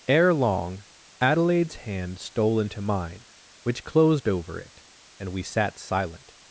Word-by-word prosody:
Ere 170 +7 +6
long 95 - -1 0.4
Adelaide's 165 +5 +3
hand 95 -4 -7
stole 110 +1 0
into 105 -1 -4
mine, 95 -4 -4 0.3
which 120 0 -3
closed 160 -5 +4
over 90 -5 -2
it, - - -19 0.4
and 95 -2 -8
we 95 0 -5
sat - - -1
silent. 95 -3 -5
105 Hz, 140 wpm, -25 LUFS, 95-150 Hz, 0.4 s, Ere